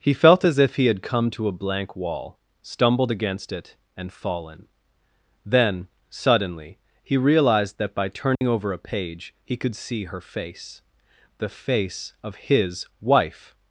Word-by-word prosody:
He 140 -1 +2
felt 165 +6 +9
as 170 -6 +4
if 140 -1 +4
he 130 -2 +4
had 100 -5 0
come 120 -2 0
to 110 -1 -4
a - - 0
blank 95 +1 -5
wall, 90 -3 -7 0.3
stumbled 125 +1 +2
against 100 -3 -4
it, 90 -3 -10 0.2
and 90 0 -10
fallen. 85 -5 -8 0.8
Then, 105 -5 +2 0.2
suddenly, 90 - 0 0.2
he 135 - 0
realized 125 -8 +4
that 105 -2 -4
by 100 -1 -1
turning 130 +5 -1
over 105 -4 0
a 90 - -9
page, 85 -3 -8
he 125 - -4
could 120 -2 -4
see 115 -3 -6
her 85 - -10
face - - -10 0.6
the - - -4
face 105 -9 -3
of - - -9
his 90 -1 0 0.2
wife. - - +1
105 Hz, 160 wpm, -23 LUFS, 95-125 Hz, 0.8 s, felt